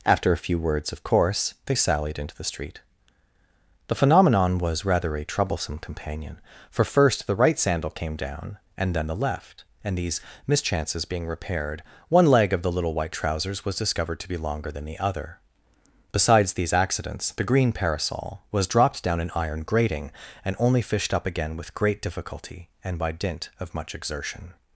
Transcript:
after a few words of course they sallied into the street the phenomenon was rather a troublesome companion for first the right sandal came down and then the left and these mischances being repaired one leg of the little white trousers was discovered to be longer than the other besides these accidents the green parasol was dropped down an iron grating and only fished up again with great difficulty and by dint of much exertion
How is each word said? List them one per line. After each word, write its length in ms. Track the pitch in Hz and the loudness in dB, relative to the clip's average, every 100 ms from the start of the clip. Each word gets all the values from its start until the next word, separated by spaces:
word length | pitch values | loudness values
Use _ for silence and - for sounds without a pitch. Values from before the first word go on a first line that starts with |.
after 260 | 101 98 95 | 4 4 4
a 120 | 85 | 2
few 140 | - 85 | 0 0
words 340 | 80 76 - | 2 0 -4
of 120 | - | -10
course 500 | - 107 90 104 - - - | 2 4 4 2 -6 -8 -4
they 80 | |
sallied 420 | 135 - 76 76 76 | 0 2 0 0 -4
into 180 | 73 | -8
the 80 | - | -8
street 380 | - - 73 - _ _ _ _ _ _ _ _ _ _ - | -10 -8 -10 -12 _ _ _ _ _ _ _ _ _ _ -6
the 80 | |
phenomenon 640 | 113 139 165 185 104 92 90 | 2 6 8 8 6 4 2
was 280 | 85 80 | 0 -2
rather 300 | 98 87 82 | 0 0 0
a 100 | 76 | -4
troublesome 520 | 76 - 95 80 - 76 | -4 -2 0 -2 -6 -8
companion 640 | - 82 - 76 76 78 - - - | -10 -10 -8 -8 -10 -12 -18 -20 -8
for 140 | - | -2
first 420 | 110 139 139 - - | 2 4 4 4 -4
the 80 | |
right 240 | 101 135 156 | 2 2 4
sandal 320 | - 85 78 | 0 0 -2
came 240 | - 80 | -6 -6
down 420 | 78 69 73 92 98 _ - | -6 -6 -8 -12 -14 _ -4
and 180 | 95 | -2
then 120 | 85 78 | 0 -2
the 80 | |
left 480 | 87 131 85 - - - _ | -2 -2 -4 -10 -20 -20 _
and 140 | 104 90 | -4 -2
these 240 | 87 80 - - - | -2 -6 -10 -12 0
mischances 580 | 143 - 85 73 82 | 0 2 -2 -2 -6
being 220 | - 87 82 | -4 -6 -4
repaired 560 | 82 - 85 76 76 - - _ | -6 -4 -4 -4 -8 -12 -20 _
one 160 | 175 | 6
leg 260 | 165 123 101 | 8 6 6
of 80 | 92 | 2
the 100 | 90 | 0
little 220 | 87 85 | 0 0
white 180 | 78 80 | -2 -4
trousers 520 | - 80 78 95 98 | -4 -2 -2 -4 -6
was 120 | - | -6
discovered 440 | 92 - - 82 80 | -4 -4 -2 -4 -4
to 60 | - | -6
be 100 | 87 | -4
longer 340 | 78 76 76 | -4 -4 -6
than 140 | 76 | -8
the 120 | 76 80 | -8 -4
other 420 | 98 82 73 - _ _ _ _ _ _ _ | -2 -2 -8 -14 _ _ _ _ _ _ _
besides 420 | 104 - 113 98 | 0 6 6 6
these 200 | - 85 | 0 0
accidents 580 | 90 95 - 76 - - | 2 2 -2 -6 -6 -6
the 100 | - | -4
green 280 | 101 135 123 | 2 4 4
parasol 680 | - 87 76 - - - - _ | 2 0 0 -4 -6 -8 -14 _
was 140 | 104 | -2
dropped 380 | 95 117 131 - | 2 4 4 2
down 160 | 90 85 | -2 -2
an 100 | 85 | -2
iron 260 | 85 82 78 | -2 -4 -4
grating 480 | 80 113 117 76 69 - - - | 0 0 2 -2 -8 -14 -20 -8
and 120 | 95 95 | -6 0
only 240 | 120 127 | 2 2
fished 320 | - 104 - | 2 -2 0
up 140 | 90 95 | -2 -2
again 280 | 82 78 | -4 -4
with 200 | 80 82 | -6 -10
great 260 | - 104 101 | 0 0 0
difficulty 680 | 92 90 - - - 85 85 _ | -6 -6 -10 -12 -12 -16 -18 _
and 140 | 98 85 | -8 -4
by 140 | 82 | -4
dint 400 | 80 95 78 - _ | -2 -6 -6 -12 _
of 160 | 87 | -8
much 180 | 82 76 | -8 -8
exertion 600 | 78 - 73 - - 82 - _ | -10 -8 -6 -8 -10 -16 -18 _